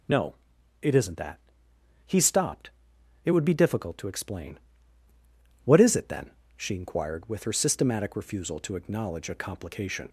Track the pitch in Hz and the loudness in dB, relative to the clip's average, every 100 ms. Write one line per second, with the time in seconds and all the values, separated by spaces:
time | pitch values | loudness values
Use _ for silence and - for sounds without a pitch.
0 | - 143 78 - _ _ _ _ 151 131 | 2 0 0 -8 _ _ _ _ 2 2
1 | 90 82 73 73 _ _ _ _ _ _ | 2 -6 -10 -12 _ _ _ _ _ _
2 | _ 190 - 196 151 - - _ _ _ | _ 2 4 2 0 -8 -18 _ _ _
3 | _ _ - 175 156 156 170 117 87 - | _ _ 2 2 2 4 4 2 -6 -10
4 | 98 - - 95 67 69 _ _ _ _ | -10 -8 -8 -8 -10 -16 _ _ _ _
5 | _ _ _ _ _ _ - 160 233 - | _ _ _ _ _ _ 6 8 8 6
6 | - 73 - _ _ - - 92 87 82 | -4 -10 -10 _ _ -12 -8 -8 -4 -6
7 | 78 80 - 107 113 - 123 - 135 110 | -4 -8 -8 -6 -4 -2 0 2 2 2
8 | 101 110 - 101 85 76 - 92 - 107 | -2 -6 -6 -8 -6 -8 -6 -8 -6 -6
9 | 107 82 85 87 - 90 - - 95 - | -4 -6 -8 -10 -10 -10 -10 -8 -6 -6
10 | - | -10